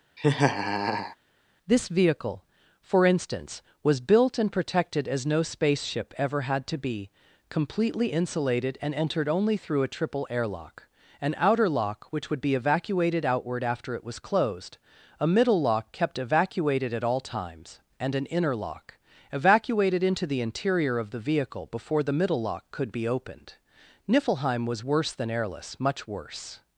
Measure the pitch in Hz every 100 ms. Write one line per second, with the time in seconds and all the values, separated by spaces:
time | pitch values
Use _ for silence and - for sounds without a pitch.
0 | _ - 151 139 202 104 101 101 104 107
1 | 95 - _ _ _ _ - 240 - 170
2 | 175 147 113 98 _ _ _ _ _ 190
3 | 180 185 - 95 73 - _ _ 147 135
4 | 123 214 254 - 208 190 160 180 170 156
5 | 120 135 135 156 165 - 151 143 - -
6 | 101 - 143 147 127 139 131 151 131 107
7 | 98 _ _ _ _ 165 147 - 226 -
8 | 233 151 175 170 135 123 127 131 151 143
9 | 156 165 147 170 214 214 - 147 131 -
10 | 160 139 139 123 113 87 78 - _ _
11 | _ - 143 - 180 226 208 135 104 107
12 | - 151 - 143 143 131 131 160 - 185
13 | 170 165 147 127 123 123 120 123 - 120
14 | 117 - - 196 123 90 - - _ -
15 | - _ 151 196 247 196 135 110 - -
16 | 165 - 120 156 185 - 151 135 127 113
17 | 117 131 - 113 87 80 82 - _ _
18 | 135 135 143 175 165 117 87 76 - _
19 | _ - _ 139 170 220 - 220 190 180
20 | 185 185 156 135 117 - 196 180 143 120
21 | 104 120 113 156 131 98 82 117 - 151
22 | 143 143 190 139 110 90 _ - 127 117
23 | 113 127 - 71 - - _ _ - _
24 | - 262 - 156 139 120 120 117 127 151
25 | 156 - 113 117 107 78 - - 135 -
26 | - 98 76 - - - _